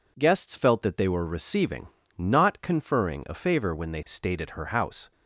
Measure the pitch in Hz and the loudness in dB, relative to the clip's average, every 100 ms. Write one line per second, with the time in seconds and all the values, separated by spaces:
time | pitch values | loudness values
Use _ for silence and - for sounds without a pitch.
0 | _ - 151 190 - - 131 113 104 - | _ 2 4 4 0 2 4 4 0 0
1 | 95 87 82 82 - 202 175 60 50 _ | 2 2 0 -2 0 0 0 -4 -12 _
2 | _ - 90 135 202 - - 165 - 131 | _ -4 2 4 2 0 -2 -2 0 0
3 | 92 71 - - 180 165 101 80 82 80 | 0 -4 -10 -4 0 0 0 -2 -4 -6
4 | - - 95 87 80 - 76 117 104 - | -6 -6 -4 -4 -6 -8 -4 -2 -2 -6
5 | - _ | -14 _